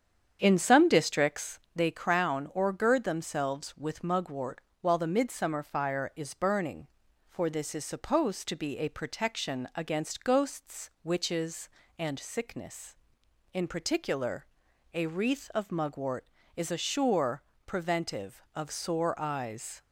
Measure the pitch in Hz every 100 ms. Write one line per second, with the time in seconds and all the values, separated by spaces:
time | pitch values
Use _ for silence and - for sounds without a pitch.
0 | _ _ _ _ 196 185 - 262 339 190
1 | - - 147 - - - _ - 165 -
2 | - 175 175 139 143 185 196 190 226 254
3 | 214 165 - 156 139 139 - - 151 -
4 | 175 185 175 139 127 - _ _ 180 170
5 | 165 196 254 - 170 151 - 147 143 135
6 | 135 - 135 - 185 208 160 95 143 _
7 | _ _ _ - 165 156 147 156 - 151
8 | - 294 269 185 - 170 151 123 151 -
9 | 151 - 220 - - 131 127 - 165 156
10 | 156 - - 262 277 - - - - _
11 | 160 175 - 170 165 - - - _ -
12 | 160 139 - - 233 - 87 - - -
13 | _ _ _ _ _ 185 170 175 - 330
14 | - 143 120 90 - _ _ _ _ 165
15 | 160 170 233 269 - 214 202 170 151 139
16 | 135 127 _ _ _ - 165 170 - -
17 | 269 185 131 139 _ _ - 190 170 170
18 | 165 131 98 - _ - 151 - - 165
19 | 165 - 151 143 120 110 - - _